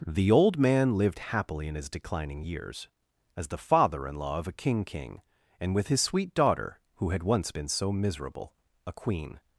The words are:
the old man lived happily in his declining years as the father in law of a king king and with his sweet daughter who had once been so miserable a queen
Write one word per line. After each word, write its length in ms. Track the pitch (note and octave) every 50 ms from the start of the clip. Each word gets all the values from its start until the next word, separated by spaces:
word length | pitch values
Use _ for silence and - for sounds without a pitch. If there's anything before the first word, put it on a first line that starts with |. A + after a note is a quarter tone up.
| -
the 260 | - D2+ G2 F#2+ G2
old 260 | A2 C#3+ F3+ G#3+ F3+
man 380 | D3 C3+ B2+ C3+ C3 C3+ C3 A2
lived 240 | F#2+ G2+ G2+ -
happily 500 | - - - - A2 G2 - D#2+ D2+ D2+
in 80 | D#2 D2+
his 140 | D2+ C#2+ C#2+
declining 520 | - E2 - - F2+ D#2+ D2+ C#2+ C#2 D2
years 480 | D#2+ E2+ E2+ - - G1+ A1+ - - _ _ _ _ _ _ _ _ _ _
as 120 | - E2+ D2+
the 100 | F2 E2
father 480 | - - D#3+ E3 C#3+ F2+ D#2 C#2 C2+
in 80 | C2+ C#2+
law 240 | D2 C#2+ C#2+ D2 E2
of 80 | D#2+
a 60 | F#2+
king 320 | F2 - - D3 A#2+ A2 G2
king 380 | - - D#2 C2+ A#1 G1+ - _ _ _ _ _ _ _ _
and 140 | F2 F#2 F#2+
with 140 | G2+ G2 -
his 120 | C#3 C3
sweet 360 | - - - F#3+ G3 F3+ _
daughter 420 | E3 D3 B2+ E2+ C#2 G#1 - - _ _ _ _
who 140 | _ G#2 E2
had 140 | F2+ F2+ E2+
once 260 | F#2 A#2+ G#2 E2+
been 220 | - - D#2+ D2 D2
so 240 | - - G2 G2 G2+
miserable 640 | G2 G2+ G2+ E2+ C#2+ C#2 C2 - - - - _ _ _ _ _ _ _
a 60 | -
queen 480 | - - - A#2+ G2 E2 D2+ C2+ - - _ _ _